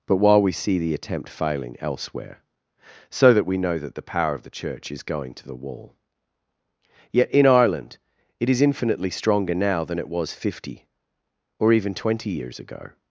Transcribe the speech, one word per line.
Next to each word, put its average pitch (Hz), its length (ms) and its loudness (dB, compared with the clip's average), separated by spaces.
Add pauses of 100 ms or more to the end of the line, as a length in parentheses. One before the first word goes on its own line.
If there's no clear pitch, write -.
But 95 120 2
while 104 240 6
we 98 100 2
see 92 280 -2
the 82 140 0
attempt 76 360 -6
failing 71 500 -4
elsewhere, 62 640 -10 (680)
so 127 240 6
that 104 120 4
we 95 120 -2
know 90 220 0
that 71 160 -10
the - 60 -8
power 82 320 -2
of 65 100 -8
the - 60 -18
Church - 420 -10
is 71 120 -10
going 69 320 -6
to - 120 -18
the 65 80 -10
wall, 64 400 -12 (1160)
yet 120 200 2
in 139 140 4
Ireland 113 520 2 (420)
it 123 100 0
is 127 120 2
infinitely 113 500 0
stronger 101 440 0
now 92 280 0
than 85 160 -4
it 67 100 -8
was 85 240 -4
fifty, - 540 -8 (720)
or 110 120 4
even 101 220 2
twenty 110 380 -4
years 64 280 -8
ago." - 320 -14 (180)